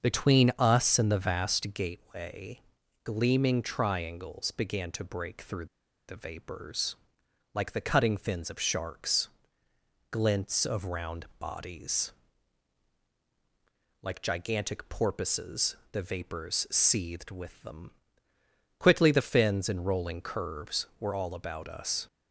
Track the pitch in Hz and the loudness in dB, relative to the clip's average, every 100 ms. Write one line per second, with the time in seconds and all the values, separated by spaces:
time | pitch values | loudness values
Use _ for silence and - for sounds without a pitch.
0 | 127 - 143 135 123 - 120 120 - - | 0 2 6 8 8 6 6 6 6 4
1 | 104 101 92 90 92 - 104 101 90 90 | 4 2 2 0 0 -2 -2 -4 -4 -6
2 | _ 92 85 85 98 - _ _ _ _ | _ -10 -10 -10 -12 -14 _ _ _ _
3 | - 107 120 131 135 127 - - 110 92 | -6 2 4 6 4 2 0 0 0 0
4 | 82 85 87 73 - - 104 104 87 - | -2 -8 -10 -6 -6 -4 -2 -2 -4 -8
5 | 95 90 85 - - 92 82 _ _ _ | -8 -6 -8 -10 -10 -8 -8 _ _ _
6 | - - 82 82 - - 73 - - - | -18 -12 -12 -12 -12 -12 -8 -6 -6 -8
7 | _ _ _ _ _ 104 101 107 - 143 | _ _ _ _ _ -4 -2 -4 2 2
8 | 117 104 - 87 82 - - 90 82 - | 4 0 -2 -4 -6 -6 -4 -2 -6 -8
9 | - - - _ _ _ _ _ _ _ | -2 -2 -2 _ _ _ _ _ _ _
10 | _ 113 110 101 95 - - 110 90 85 | _ 0 2 2 0 -4 -2 -2 -4 -6
11 | 82 85 - - 80 82 87 80 73 - | -6 -8 -12 -10 -8 -8 -12 -12 -4 -4
12 | - _ _ _ _ _ _ _ _ _ | -4 _ _ _ _ _ _ _ _ _
13 | _ _ _ _ _ _ _ _ _ _ | _ _ _ _ _ _ _ _ _ _
14 | 98 90 - 90 101 110 101 104 - - | -10 -6 -4 -2 -2 -2 -2 -8 -8 -2
15 | 107 - 92 - 87 - - - _ 107 | -2 0 -4 -4 -6 -4 -4 -4 _ -8
16 | 92 92 - 85 80 - - - - 107 | -4 -8 -6 -10 -6 -6 -2 2 2 2
17 | 85 85 - 92 87 - - 78 90 _ | -2 -8 -10 -10 -10 -12 -14 -12 -14 _
18 | _ _ _ _ _ _ _ _ 185 170 | _ _ _ _ _ _ _ _ 4 8
19 | 160 143 - 123 110 98 98 92 90 92 | 6 6 4 4 4 2 -2 -2 0 0
20 | 85 85 - 113 87 78 73 - - _ | -2 -6 -6 -6 -6 -8 -6 -6 -6 _
21 | 107 98 90 87 85 80 82 82 - - | -4 -2 -4 -6 -8 -8 -10 -10 -6 -6
22 | - _ _ | -8 _ _